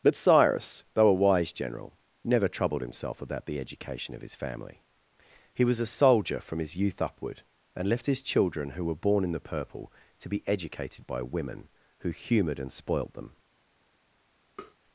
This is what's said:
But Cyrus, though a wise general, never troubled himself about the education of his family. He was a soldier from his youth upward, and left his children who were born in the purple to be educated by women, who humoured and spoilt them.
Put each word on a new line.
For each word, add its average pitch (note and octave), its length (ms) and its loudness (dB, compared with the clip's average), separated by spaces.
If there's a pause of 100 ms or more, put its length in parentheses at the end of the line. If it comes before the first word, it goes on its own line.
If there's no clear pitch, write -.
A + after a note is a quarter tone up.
But F3 120 6
Cyrus, B2+ 680 4 (100)
though A2 120 8
a G2+ 60 8
wise F#2 400 4
general, A1+ 440 -8 (260)
never A#2 240 2
troubled D2+ 340 0
himself A#1+ 400 -6
about C#2 240 -6
the D2 140 -4
education - 560 -8
of G#1+ 60 -12
his G#1+ 120 -12
family. A1 500 -10 (720)
He B2+ 100 0
was A#2+ 160 2
a A#2 60 0
soldier A2 540 4
from - 200 -6
his D#2 160 -4
youth G2 260 0
upward, - 420 -6 (320)
and F#2+ 120 -2
left A#2 200 0
his C#3 140 0
children D#2 500 0
who E2+ 140 -6
were E2 100 0
born G2+ 280 2
in F2+ 80 -2
the D#2+ 80 -2
purple C#2 540 -8 (260)
to - 100 -12
be G2+ 180 -4
educated F2+ 580 -6
by B1+ 160 -6
women, B1+ 480 -6 (300)
who - 100 -4
humoured E2+ 500 0
and C2+ 120 -6
spoilt - 420 -4
them. G#1+ 200 -14 (1600)